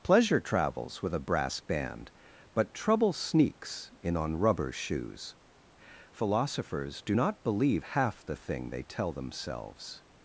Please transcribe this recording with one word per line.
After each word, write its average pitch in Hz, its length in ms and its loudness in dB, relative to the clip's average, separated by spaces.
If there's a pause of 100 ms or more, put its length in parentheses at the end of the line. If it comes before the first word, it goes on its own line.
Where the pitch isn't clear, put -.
Pleasure 196 360 6
travels 69 600 0
with 87 120 -2
a 85 60 0
brass 69 400 0
band, 60 520 -4 (420)
but 110 200 0
Trouble 220 400 2
sneaks - 800 0 (100)
in 85 140 0
on 80 200 0
rubber 85 360 2
shoes. 58 640 -6 (760)
Philosophers 101 880 -2
do 101 140 0
not 139 320 2
believe 113 400 2
half - 420 -2
the 73 120 -6
thing 64 340 -6
they 64 140 -6
tell 92 280 -4
themselves. 62 920 -10 (200)